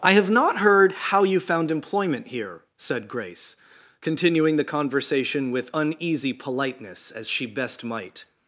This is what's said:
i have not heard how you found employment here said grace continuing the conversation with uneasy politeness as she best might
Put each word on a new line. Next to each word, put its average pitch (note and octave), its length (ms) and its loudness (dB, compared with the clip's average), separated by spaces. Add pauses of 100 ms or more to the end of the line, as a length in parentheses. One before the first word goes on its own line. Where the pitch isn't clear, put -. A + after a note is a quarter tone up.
i F#3+ 100 6
have G3+ 180 6
not C4 260 4
heard G3 360 6
how - 300 2
you F#3+ 160 4
found E3 300 0
employment D#3+ 600 -2
here G2+ 320 -10 (140)
said A#2 320 -4
grace G2+ 480 -8 (460)
continuing D#3+ 540 2
the D3 80 0
conversation C#3 880 -2
with B2 220 -4
uneasy D#3 600 -2
politeness B2+ 760 -6
as A2+ 180 -8
she - 180 -4
best A#2 360 -4
might A2+ 420 -10 (240)